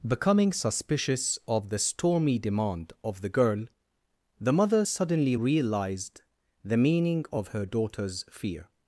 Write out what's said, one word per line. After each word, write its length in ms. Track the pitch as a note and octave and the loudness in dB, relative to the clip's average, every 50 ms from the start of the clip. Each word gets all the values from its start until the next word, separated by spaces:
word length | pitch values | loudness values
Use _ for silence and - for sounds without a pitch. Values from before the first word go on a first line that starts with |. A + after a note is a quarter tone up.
| - | 0
Becoming 460 | A2+ B2+ - - G3 G3+ G#3 G3+ G3+ | -2 -2 0 2 4 4 6 4 2
suspicious 840 | F3+ - - A2 - - - - D3+ C#3+ - - C3 B2+ - - - - _ | 0 0 -2 -2 -2 -2 -2 -2 -2 -2 0 -2 -2 0 0 -4 -4 -4 _
of 220 | - A2+ A2 G#2 G2 | -2 -2 -2 0 -2
the 80 | G#2+ | -4
stormy 640 | G2+ - - - - - F3 F3 E3+ D#3+ D3 B2+ A2+ | -2 -2 -2 -2 0 2 2 2 4 4 2 2 2
demand 520 | G#2 G#2+ G2+ G#2+ A2 G#2 F#2 E2+ E2 - - _ - | 0 0 0 2 0 0 -2 -4 -8 -12 -14 _ -8
of 180 | A2+ G2+ F#2+ | -6 -6 -4
the 80 | G2 G2 | -8 -2
girl, 360 | - C3 B2 A2+ G#2 G#2 A2+ - _ _ _ _ _ _ _ _ _ _ _ _ _ _ | 2 2 2 2 2 -2 -6 -10 _ _ _ _ _ _ _ _ _ _ _ _ _ _
the 120 | G#2 A#2+ | 0 2
mother 320 | D3 F3+ G#3 G3+ A3 G#3+ | 4 4 4 4 4 2
suddenly 540 | G#3 - - - F#3 E3 E3+ D#3+ C#3+ C3 | 2 0 -2 -2 0 0 2 2 2 2
realized 880 | B2 A2+ A#2 C3 D3+ D#3 C3+ A2 G#2+ G2+ G2 F#2+ G2 F#2 - - _ - _ _ _ _ _ _ _ _ - | 2 2 2 2 2 2 2 0 0 0 -2 -2 -4 -6 -8 -12 _ -20 _ _ _ _ _ _ _ _ -4
the 140 | G2 A2+ | 0 2
meaning 480 | A#2 B2 D3 E3 E3+ E3+ E3+ E3+ E3 D3+ - | 4 4 4 4 2 0 0 0 -2 -4 -4
of 180 | - A#2 F#2+ - | -6 -6 -6 -4
her 140 | - G#2+ G2+ | -6 -6 -6
daughter's 600 | F#2 - A2+ A2 G#2 - - G2+ F#2+ F#2 F#2 - | -2 -2 -2 -2 -2 -4 -6 -6 -6 -6 -10 -14
fear. 420 | _ - - - G#2 E2+ D#2 F2 _ _ _ _ | _ -14 -8 -6 -6 -6 -8 -12 _ _ _ _